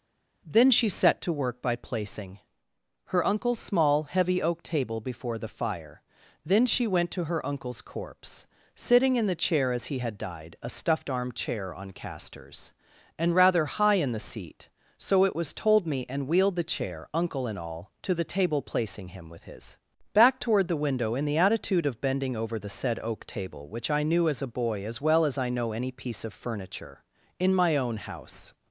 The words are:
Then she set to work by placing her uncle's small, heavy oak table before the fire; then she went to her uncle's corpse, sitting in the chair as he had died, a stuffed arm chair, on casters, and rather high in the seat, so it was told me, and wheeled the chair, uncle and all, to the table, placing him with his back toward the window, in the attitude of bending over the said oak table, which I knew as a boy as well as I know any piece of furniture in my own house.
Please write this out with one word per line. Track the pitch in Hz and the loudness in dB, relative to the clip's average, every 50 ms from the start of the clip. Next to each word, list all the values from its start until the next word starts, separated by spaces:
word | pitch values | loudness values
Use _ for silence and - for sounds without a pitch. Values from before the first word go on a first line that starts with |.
| _ _ _ _ _ _ _ _ _ | _ _ _ _ _ _ _ _ _
Then | 165 143 220 254 262 | 2 6 6 8 8
she | 247 - 240 208 | 6 4 2 0
set | - - - 170 - _ | 0 4 4 4 4 _
to | - 175 | -2 -2
work | 160 143 135 123 120 _ | 0 0 0 -2 -2 _
by | - 131 120 | -2 -2 -2
placing | 120 - - 127 110 104 - - - 101 92 95 - _ _ _ _ _ _ _ _ _ _ _ _ _ | -2 -4 -4 -2 -2 -2 -4 -6 -8 -8 -8 -10 -16 _ _ _ _ _ _ _ _ _ _ _ _ _
her | - - 180 - | 0 0 2 2
uncle's | 185 208 208 - 240 240 - | 2 0 2 2 0 0 0
small, | - - 202 180 156 147 143 151 156 | -4 0 2 4 4 6 4 2 2
heavy | - - 185 180 175 180 156 | 0 2 2 2 4 2 2
oak | - 170 170 - _ | 2 0 -2 -2 _
table | - - 151 127 113 113 113 | -2 0 0 0 0 -2 -4
before | 110 127 123 - - 123 117 | -4 -4 -6 -4 -4 -4 -4
the | 110 110 | -2 -4
fire; | 107 - - 123 110 95 85 78 76 71 - _ _ _ _ - - _ _ _ | -6 -4 -4 -2 -2 -2 -4 -6 -12 -16 -20 _ _ _ _ -20 -20 _ _ _
then | 147 190 220 254 | 2 4 4 4
she | 240 - - - | 2 2 0 0
went | 220 185 175 175 170 | 2 2 2 2 0
to | - 185 170 | -2 -4 -2
her | 147 175 160 - | -2 -2 -2 0
uncle's | 143 143 139 - 123 123 - | -2 -4 -2 -4 -6 -8 -8
corpse, | - - - 113 95 76 69 _ - - - - - _ _ _ _ _ _ | -12 -8 -6 -6 -6 -6 -10 _ -16 -16 -16 -16 -20 _ _ _ _ _ _
sitting | - - - 240 247 254 262 254 | -18 2 4 6 6 6 4 2
in | 247 220 | 2 2
the | 202 175 | 0 0
chair | - - - 170 147 135 127 | 0 0 2 2 2 2 2
as | 123 123 - | 0 -2 -2
he | - 147 127 | -2 -4 -2
had | 123 117 104 | -2 -4 -4
died, | 98 107 92 87 80 78 85 - _ | -4 -6 -6 -6 -8 -10 -12 -12 _
a | - 127 | -10 -8
stuffed | - - - - 160 - - - | -8 -4 0 0 0 0 0 -4
arm | 131 123 123 127 | -4 -2 -2 -4
chair, | - - - - 123 107 98 92 78 | -6 -6 -4 -4 -4 -4 -4 -6 -6
on | 78 98 98 | -8 -10 -10
casters, | 92 - - 104 80 - - - - 73 67 71 - - - - _ _ _ _ _ _ _ _ _ | -10 -10 -10 -8 -8 -10 -12 -14 -14 -16 -16 -14 -16 -16 -16 -18 _ _ _ _ _ _ _ _ _
and | - 165 175 170 | -2 -2 2 4
rather | 180 180 185 170 170 156 | 6 6 6 6 4 0
high | 139 - - 208 208 208 | 0 0 2 4 4 4
in | 190 151 127 | 2 2 0
the | 117 107 | -2 -4
seat, | - - - 107 90 78 - _ - _ _ _ _ _ _ | -6 -8 -8 -8 -10 -10 -14 _ -20 _ _ _ _ _ _
so | _ - - 196 190 190 | _ -2 2 4 4 4
it | 190 - | 4 2
was | 165 165 - - | -2 -4 -4 -6
told | - - 220 214 214 170 | -2 2 4 4 4 4
me, | 165 143 131 127 - | 2 -2 -2 -4 -4
and | 131 143 139 | -4 -4 -2
wheeled | 131 165 185 190 202 180 | 2 2 4 4 2 2
the | 170 160 | -2 -2
chair, | - - - 120 95 85 78 80 - - | -2 -2 -4 -4 -4 -4 -8 -10 -4 -2
uncle | 165 175 165 - 135 127 | -2 0 0 -2 -2 -2
and | 117 104 90 | -2 -4 -4
all, | 82 82 82 82 95 _ _ _ | -6 -6 -8 -8 -10 _ _ _
to | - - 180 | -2 -2 0
the | 160 165 | 0 0
table, | - - 196 185 165 151 147 | -2 0 0 0 2 2 -2
placing | - - - 131 113 107 - - 95 90 | -2 -2 -2 -2 -2 -2 -6 -10 -10 -10
him | 87 95 85 82 | -10 -12 -12 -12
with | 85 82 - | -14 -14 -12
his | 98 73 62 - - - _ _ _ _ _ - - | -14 -14 -14 -14 -18 -20 _ _ _ _ _ -20 0
back | _ 208 226 262 - _ | _ 6 6 6 6 _
toward | - 240 220 202 185 | -2 2 2 2 4
the | 160 170 143 | 2 0 0
window, | 151 143 135 120 117 110 117 | 2 0 0 0 0 0 0
in | 135 151 | 0 0
the | 147 147 156 | 0 2 4
attitude | 180 202 226 220 - - 196 175 151 | 4 4 2 0 0 0 0 2 2
of | 143 117 _ | 0 -2 _
bending | - 135 135 139 135 131 123 | -2 0 0 0 -2 -2 -2
over | 110 113 107 113 110 | -2 -2 -2 -4 -4
the | 101 101 | -4 -6
said | - - - 127 113 - | -8 -2 -2 -2 -2 0
oak | - 117 113 - - - | -2 -4 -4 -6 -8 -8
table, | - 107 95 90 - 71 73 76 | -6 -4 -4 -4 -6 -10 -10 -8
which | 92 120 - - | -8 -6 -2 -2
I | 151 147 | 0 0
knew | 151 156 165 175 170 160 | 2 2 2 4 4 2
as | 143 - | 0 0
a | 143 123 | -4 -4
boy | - 127 120 117 107 101 98 | -2 -2 0 0 0 -2 -4
as | 110 117 - | -6 -6 -2
well | 139 156 156 165 165 | 2 4 4 4 4
as | 147 127 139 | 2 0 0
I | 127 123 | -2 0
know | 123 123 120 117 | 0 0 0 -2
any | 107 117 127 127 | -2 -2 -4 -4
piece | - - - 123 113 - - | -6 -6 -6 -6 -4 -4 -6
of | 110 - | -8 -8
furniture | - - 123 113 104 95 95 - - 82 71 69 _ _ _ _ _ _ _ _ _ | -6 -6 -4 -4 -4 -6 -8 -10 -12 -12 -12 -14 _ _ _ _ _ _ _ _ _
in | 185 185 190 | 0 2 4
my | 185 180 170 156 | 4 2 2 2
own | 139 127 120 113 110 | 2 0 -2 -4 -6
house. | - - 87 78 67 - - - - - _ _ _ _ | -6 -8 -10 -10 -10 -14 -16 -16 -16 -18 _ _ _ _